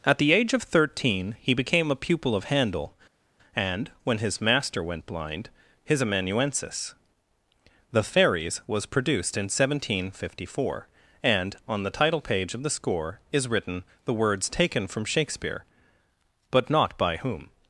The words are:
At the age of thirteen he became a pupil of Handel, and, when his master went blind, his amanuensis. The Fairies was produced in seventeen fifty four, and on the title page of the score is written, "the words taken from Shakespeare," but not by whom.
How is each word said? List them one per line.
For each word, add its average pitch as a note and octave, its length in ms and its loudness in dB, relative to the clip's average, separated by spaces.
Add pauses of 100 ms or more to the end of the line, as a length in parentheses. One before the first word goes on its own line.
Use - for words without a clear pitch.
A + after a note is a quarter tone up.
At C#3+ 140 4
the D3 160 6
age A3+ 220 4
of A#3+ 80 -2
thirteen A2+ 760 0
he - 140 0
became D3+ 380 2
a C3+ 40 2
pupil C#3+ 400 0
of F#2+ 100 -2
Handel, G2 520 -2 (580)
and, G2 380 -2 (140)
when A2+ 140 0
his G#2 220 -2
master A2+ 400 2
went E2 240 -6
blind, D#2+ 440 -6 (340)
his D3 180 0
amanuensis. G#2 960 -2 (960)
The A2 140 4
Fairies F2 600 2
was G#2 220 -2
produced B2+ 500 -2
in G2+ 120 -4
seventeen A2 640 0
fifty - 360 -8
four, F#2+ 380 -2 (340)
and G2 360 2 (100)
on G#2 160 -2
the G2 80 -2
title D#3 300 2
page F#2 340 -2
of B2 80 -8
the D3 80 -2
score F2 480 -4 (140)
is C3 160 0
written, F#2 340 -2 (220)
"the C3+ 80 0
words G#2+ 360 2
taken C#3 380 0
from G#2+ 180 -6
Shakespeare," - 600 -2 (840)
but B2+ 220 4
not D3 260 2
by E2+ 200 0
whom. F2 320 -8 (200)